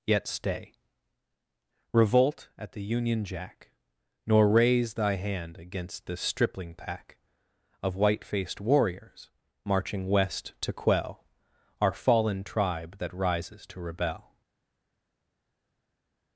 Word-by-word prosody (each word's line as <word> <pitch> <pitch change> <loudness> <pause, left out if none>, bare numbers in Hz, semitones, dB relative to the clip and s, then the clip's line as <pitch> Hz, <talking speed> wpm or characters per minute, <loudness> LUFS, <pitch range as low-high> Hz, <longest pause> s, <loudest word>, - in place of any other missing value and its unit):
Yet - - +2
stay. - - -4 1.2
Revolt 125 +5 +4
at 105 -3 -10
the 100 - -8
Union 115 0 -1
Jack, 90 -1 -10 0.5
Nor 110 -1 +6
raise 120 +1 +5
Thy 105 -3 +1
hand 90 -4 -5
against 90 +2 -8
this 90 0 -6
stripling 85 -3 -1
pack - - -10 0.6
Of 95 -1 -2
white 105 +1 +3
faced 100 -1 -4
warriors, 110 -6 +1 0.4
marching 95 -1 -1
West 95 -3 +1
to - - -2
quell - - 0 0.6
Our - - +4
fallen 110 -4 +2
tribe 90 -4 -2
that - - -6
rises 90 -2 -2
to 95 - -13
rebel. 85 -1 -5
100 Hz, 110 wpm, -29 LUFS, 90-110 Hz, 1.2 s, Nor